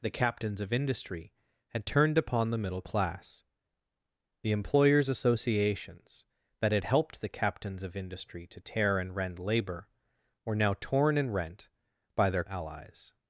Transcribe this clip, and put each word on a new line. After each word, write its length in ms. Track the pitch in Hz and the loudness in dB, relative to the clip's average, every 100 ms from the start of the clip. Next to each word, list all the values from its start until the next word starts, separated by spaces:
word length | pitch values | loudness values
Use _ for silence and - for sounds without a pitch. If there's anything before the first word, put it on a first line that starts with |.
The 100 | 110 | -4
captains 500 | - 120 - 110 101 | 0 -2 0 -6 -4
of 120 | 101 | -2
industry 580 | 120 139 123 - 85 - _ _ _ _ | -2 -2 -4 -6 -10 -10 _ _ _ _
had 160 | 117 | -6
turned 320 | - 147 156 156 | 0 4 4 2
upon 320 | - 120 113 | 2 0 0
the 80 | 117 | -2
middle 240 | 98 92 | -2 -4
class. 640 | - 107 90 87 - - _ _ _ _ _ _ _ _ _ _ | -2 0 0 -4 -16 -20 _ _ _ _ _ _ _ _ _ _
The 100 | 107 | -2
employers' 580 | 104 101 143 143 143 135 | -2 2 6 6 6 2
associations, 1160 | 131 123 117 - 107 104 101 - 90 _ - _ _ _ _ | 2 2 2 2 2 2 0 -8 -16 _ -20 _ _ _ _
that 120 | 107 | 2
had 120 | 104 | 2
helped 380 | - 135 160 - | 4 2 2 -6
the 80 | 104 | -10
captains 540 | - 104 - 101 95 | -2 -4 -2 -8 -6
of 120 | 95 | -8
industry 520 | 95 92 90 - 87 87 | -8 -8 -10 -12 -14 -14
to 120 | - | -16
tear 400 | - 110 104 98 | -6 0 2 2
and 160 | 92 | -2
rend 240 | 92 92 87 | -4 -4 -4
labor, 500 | 92 113 98 85 - _ _ _ _ _ | -2 0 -2 -8 -12 _ _ _ _ _
were 100 | - | -4
now 200 | 107 107 98 | 2 2 0
torn 380 | - 135 151 147 | 0 2 2 2
and 160 | 135 | 0
rent 360 | 98 82 98 - _ _ _ _ | -2 -4 -10 -20 _ _ _ _
by 140 | - 98 | 2 2
their 140 | 90 85 | 2 -2
allies. 680 | 95 80 76 - - - _ | -6 -8 -12 -16 -20 -20 _